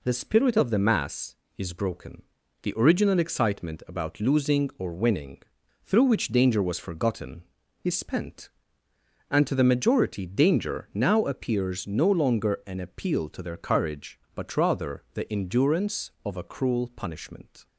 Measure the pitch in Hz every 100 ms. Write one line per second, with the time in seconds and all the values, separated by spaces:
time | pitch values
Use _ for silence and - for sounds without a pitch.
0 | 240 240 - 220 269 220 123 104 101 98
1 | 73 - - _ _ - 92 87 98 87
2 | - 82 _ _ _ _ 104 110 127 180
3 | 202 185 160 - 113 101 85 78 - 87
4 | 80 - 107 147 143 143 139 - 92 85
5 | 117 90 71 69 _ _ _ _ _ 208
6 | 269 214 - 120 131 110 90 85 - 82
7 | 113 - 67 85 - _ _ _ 180 -
8 | - 269 143 - - _ _ _ _ _
9 | _ _ _ 143 143 131 127 127 214 269
10 | 113 - 90 98 175 143 78 69 - 101
11 | 135 220 190 - - 104 95 90 - 104
12 | 180 185 139 117 104 98 - 95 87 -
13 | 185 131 78 - 87 85 - 117 85 76
14 | - - _ - 92 - 175 110 78 71
15 | _ - - 104 92 117 135 165 202 -
16 | - _ 107 92 87 - 131 123 123 -
17 | 92 78 - - - - _